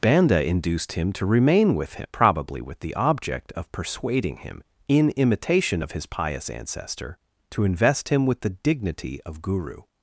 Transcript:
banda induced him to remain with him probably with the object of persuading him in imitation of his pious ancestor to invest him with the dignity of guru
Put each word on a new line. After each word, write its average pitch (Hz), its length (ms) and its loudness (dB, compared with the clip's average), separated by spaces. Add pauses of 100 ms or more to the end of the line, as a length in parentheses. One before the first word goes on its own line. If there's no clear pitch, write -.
banda 120 420 4
induced 85 500 -2
him 90 200 0
to 95 140 -2
remain 143 480 6
with 73 180 -4
him - 180 -12
probably 78 480 2
with 64 200 -12
the 80 160 -8
object 123 560 -2
of - 200 -10
persuading 95 680 -4
him 50 260 -14 (240)
in 147 240 4
imitation 127 720 2
of 76 100 -6
his - 160 -6
pious 76 420 -6
ancestor - 720 -10 (320)
to 107 140 0
invest 101 420 2
him 139 180 2
with 127 140 0
the 104 120 -2
dignity 92 760 -4
of 78 160 -12
guru 92 420 -4 (200)